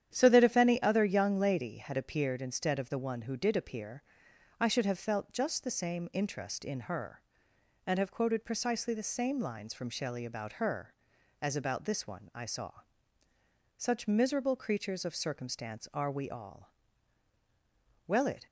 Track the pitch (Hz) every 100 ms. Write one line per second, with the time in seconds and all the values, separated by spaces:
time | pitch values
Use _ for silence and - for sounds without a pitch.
0 | _ - 254 240 233 240 240 240 - 220
1 | 208 196 202 196 202 180 123 107 - 135
2 | - 156 139 127 131 - 160 139 127 139
3 | 131 120 113 131 202 208 - 120 104 131
4 | _ _ - _ _ _ 226 247 202 185
5 | - 202 - - 294 - 262 - 175 175
6 | 175 - 202 - 95 - - 131 113 165
7 | 110 - _ _ _ _ _ _ - 185
8 | 190 - 233 220 - 226 247 233 - 220
9 | 208 - 247 285 156 110 107 - 123 -
10 | 135 120 117 113 107 - 220 110 - _
11 | _ _ _ _ 143 139 135 127 - 214
12 | - 92 98 120 117 - 98 - _ _
13 | _ _ _ _ _ _ _ _ - 233
14 | - 208 254 277 262 254 - 208 - 185
15 | 175 - 165 143 127 - 117 110 - 147
16 | 143 139 139 120 98 - - _ _ _
17 | _ _ _ _ _ _ _ _ _ _
18 | - 208 277 - -